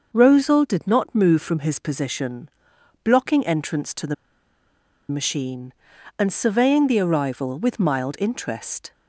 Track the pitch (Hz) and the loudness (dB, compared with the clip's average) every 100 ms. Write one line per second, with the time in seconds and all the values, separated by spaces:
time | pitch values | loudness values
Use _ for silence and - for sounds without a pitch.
0 | _ 220 254 277 269 294 285 175 - 240 | _ 4 6 6 4 2 2 -2 2 0
1 | - 220 185 160 - 165 151 147 - 139 | 0 2 4 4 0 -4 -2 -6 -6 -6
2 | 135 - 131 123 135 _ _ _ _ _ | -6 -4 -6 -8 -14 _ _ _ _ _
3 | - 247 - - - 160 - 151 139 - | 2 2 2 -2 0 -2 -2 -6 -6 -10
4 | 143 147 _ _ _ _ _ _ _ _ | -8 -8 _ _ _ _ _ _ _ _
5 | - 143 - 147 127 127 127 _ _ - | -8 -6 -4 -6 -8 -10 -14 _ _ -20
6 | - - 196 - 233 202 254 294 277 226 | -20 -2 -2 0 -2 2 2 4 2 2
7 | 180 156 139 127 131 135 247 - 165 135 | 2 0 0 -4 -6 -2 -4 0 0 0
8 | 131 143 208 240 - 110 - - - _ | -4 -4 -6 -4 -8 -10 -10 -16 -16 _